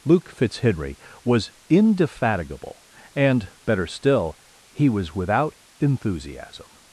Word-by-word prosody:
Luke 170 +4 +3
FitzHenry 95 - -1 0.3
was 120 -6 +1 0.2
indefatigable, 145 - +1 0.3
and, 130 -7 +3 0.2
better - - +1
still, 110 - 0 0.3
he 145 0 +2
was 100 - -3
without 140 +11 0 0.2
enthusiasm. 115 - -4
120 Hz, 95 wpm, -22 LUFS, 90-145 Hz, 0.3 s, Luke